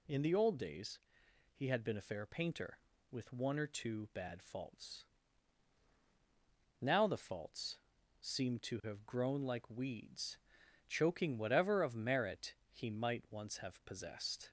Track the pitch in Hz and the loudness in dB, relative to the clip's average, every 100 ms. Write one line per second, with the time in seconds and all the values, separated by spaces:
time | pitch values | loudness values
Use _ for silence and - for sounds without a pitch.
0 | - 139 151 185 226 143 90 76 - - | 0 2 4 6 6 4 -4 -4 -8 -10
1 | _ _ - - _ _ 135 127 113 104 | _ _ -20 -20 _ _ 0 2 0 -2
2 | - 104 104 - 170 - - - _ _ | -4 -6 -4 -2 -2 -2 -6 -8 _ _
3 | _ 127 - 123 131 147 147 - 117 110 | _ -10 -8 -2 0 2 -2 -2 -2 -4
4 | 104 104 90 87 - 95 85 - - - | -4 -6 -6 -8 -10 -8 -8 -12 -16 -16
5 | - _ _ _ _ _ _ _ _ _ | -18 _ _ _ _ _ _ _ _ _
6 | _ _ _ _ _ _ _ _ 127 180 | _ _ _ _ _ _ _ _ 4 6
7 | 214 156 - 90 78 - - - _ _ | 6 2 -2 -6 -6 -8 -10 -10 _ _
8 | _ _ - - 127 120 - 113 110 101 | _ _ -6 -2 0 -2 -4 -6 -4 -8
9 | 107 123 127 143 135 120 - 113 131 113 | -6 0 0 2 0 -2 -4 -4 -2 -4
10 | - 95 - - _ - - - _ - | -10 -8 -8 -8 _ -20 -20 -20 _ 4
11 | 160 - 170 117 110 135 185 202 151 117 | 4 4 0 2 6 6 6 4 2 2
12 | 110 135 101 - - - _ - 117 107 | 2 4 2 -2 -10 -12 _ -6 -4 0
13 | 120 120 - 107 107 - 95 - - 95 | 0 0 -4 -8 -6 -6 -8 -10 -12 -10
14 | 85 - - - - | -8 -6 -6 -6 -10